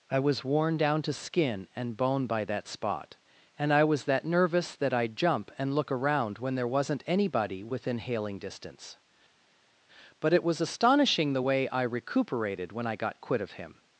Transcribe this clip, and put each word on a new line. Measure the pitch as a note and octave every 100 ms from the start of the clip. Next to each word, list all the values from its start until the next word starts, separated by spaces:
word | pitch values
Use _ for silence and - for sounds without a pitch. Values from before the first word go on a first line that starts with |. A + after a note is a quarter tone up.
| _
I | C3+
was | C#3 C3
worn | C3 D3 D#3+ D#3+
down | D3+ D#3
to | D3
skin | C#3 - - C#3+ G2+ F#2
and | - B2
bone | G#2 B2+ C3+ B2
by | A2
that | G2+ G#2 -
Spot, | - G#2+ D#2+ - - _ _ _ -
and | D3
I | D3
was | D#3 D3
that | - C3
nervous | D#3 F3 F3+ F3 E3+
that | - C#3
I'd | A#2+ A#2
jump | A2 F3 C3 G2+ -
and | C#3
look | C#3+ D3
around | C3 C#3 D3 A2 G#2
when | C3
there | C3 A#2+
wasn't | C3+ C#3 C#3+ -
anybody | F#3 G3+ B2 G#2 F#2+
within | A2+ B2+ - A#2+
hailing | A#2 A2+ G#2 G2
distance. | F#2+ - E2 C2+ - - _ _ _ _ _ _ _ _ _ - - _
But | D#3
it | F3
was | E3 D#3+
astonishing | D#3+ - A#3 C#4+ C#4 - D3
the | C3
way | C3 C3+ C3
I | C3
recuperated | B2 A#2+ - B3+ B3 B2+ G#2+ F#2 F2
when | G#2 A#2
I |
got | A2 G#2+ -
quit | - B2
of | F#2+
him. | - E2 E2+ _